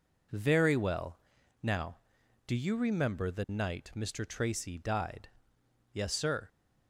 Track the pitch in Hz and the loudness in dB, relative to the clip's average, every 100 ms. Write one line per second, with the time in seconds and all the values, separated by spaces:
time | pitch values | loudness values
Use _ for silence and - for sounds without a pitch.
0 | _ _ _ 104 117 160 160 139 101 82 | _ _ _ -2 4 6 6 4 2 0
1 | 85 - _ _ _ _ 113 95 82 - | -4 -12 _ _ _ _ 0 0 0 -8
2 | _ _ _ _ - 120 156 226 240 196 | _ _ _ _ -4 -2 0 0 0 2
3 | 127 90 92 92 101 104 98 87 - 113 | 2 2 -2 -2 -2 0 0 -2 -6 -6
4 | 107 - 110 - 117 110 - 87 110 107 | -4 -4 -8 -2 -2 -2 -6 -6 -2 -2
5 | 85 - - - _ _ _ _ _ 101 | -2 -8 -16 -20 _ _ _ _ _ -4
6 | 101 - 156 131 - _ _ _ | -2 0 0 -2 -6 _ _ _